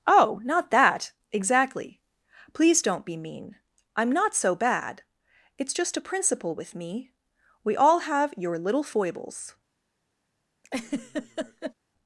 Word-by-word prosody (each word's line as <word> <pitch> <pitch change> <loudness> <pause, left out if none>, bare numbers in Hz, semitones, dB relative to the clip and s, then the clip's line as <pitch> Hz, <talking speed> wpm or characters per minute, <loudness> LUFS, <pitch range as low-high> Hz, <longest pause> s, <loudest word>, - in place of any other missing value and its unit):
"Oh, 365 - +6
not 340 +6 -1
that, - - +5 0.2
exactly. 255 +6 0 0.5
Please 325 +1 +6
don't - - -2
be 170 -2 -9
mean. 160 +6 -14 0.4
I'm 225 +3 +1
not 420 +8 +1
so 185 - +2
bad. 245 +6 -2 0.5
It's 275 0 -3
just 350 +3 -2
a - - -3
principle 295 - -1
with 160 +2 -13
me. 215 +10 -10 0.5
We 215 -1 -1
all 315 +5 +6
have 290 -3 -1
your 175 -2 -4
little 205 - -1
foibles." 210 - -6
255 Hz, 120 wpm, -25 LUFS, 195-320 Hz, 0.5 s, Oh